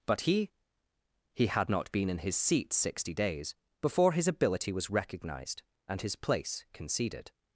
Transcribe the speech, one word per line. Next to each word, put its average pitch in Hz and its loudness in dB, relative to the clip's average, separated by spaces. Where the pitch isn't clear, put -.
But - 2
he 202 2
he 120 4
had 101 2
not 95 0
been 98 2
in 90 -2
his 95 -2
seat - 0
sixty - -2
days 78 -2
before 180 4
his 165 2
ability 104 2
was 92 -4
recognized 82 -4
and 95 -4
his 104 -4
place - -2
conceded. - -6